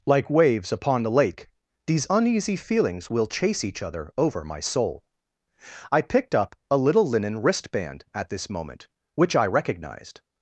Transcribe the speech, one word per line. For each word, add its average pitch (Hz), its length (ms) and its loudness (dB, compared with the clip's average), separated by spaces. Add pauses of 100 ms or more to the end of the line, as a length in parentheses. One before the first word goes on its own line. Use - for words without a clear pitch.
Like 139 240 4
waves 143 420 4
upon 120 320 0
the 110 80 -2
lake, 117 360 2 (380)
these 160 240 0
uneasy 220 460 0
feelings 156 560 -2
will 113 160 0
chase 196 380 -2
each 98 180 -8
other 82 340 -8
over 131 280 0
my 78 140 -10
soul. 98 440 -4 (880)
I 151 100 4
picked - 340 0
up 104 200 0 (160)
a 143 60 4
little 160 300 4
linen 110 340 0
wristband 95 640 -4 (100)
at 101 160 -6
this - 200 -8
moment, 82 380 -10 (280)
which 175 200 2
I 117 120 4
recognized. 92 760 -4 (200)